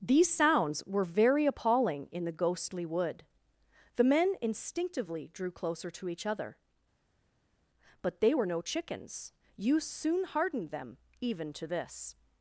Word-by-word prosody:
These 330 Hz, -, +6 dB
sounds 300 Hz, -, +4 dB
were 200 Hz, +1 st, +1 dB
very 230 Hz, -, +5 dB
appalling 230 Hz, -, +2 dB
in 175 Hz, +1 st, -5 dB
the 170 Hz, -, -2 dB
ghostly 175 Hz, +1 st, -2 dB
wood. 170 Hz, +2 st, -3 dB, 0.7 s
The 240 Hz, -, +7 dB
men 320 Hz, +9 st, +5 dB
instinctively 230 Hz, -, -4 dB
drew 185 Hz, 0 st, -6 dB
closer 170 Hz, 0 st, -6 dB
to 180 Hz, +2 st, -7 dB
each 170 Hz, +4 st, -7 dB
other; 215 Hz, 0 st, -4 dB, 1.5 s
but -, -, -3 dB
they 435 Hz, -7 st, +6 dB
were 250 Hz, -8 st, +2 dB
no 170 Hz, -1 st, -2 dB
chickens; 330 Hz, -, -6 dB, 0.2 s
use 285 Hz, +9 st, +2 dB
soon 340 Hz, +4 st, -1 dB
hardened 305 Hz, -, -2 dB
them 130 Hz, -6 st, -9 dB, 0.2 s
even 175 Hz, -12 st, -4 dB
to 160 Hz, +2 st, -9 dB
this. 155 Hz, -, -6 dB
200 Hz, 140 wpm, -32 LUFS, -, 1.5 s, The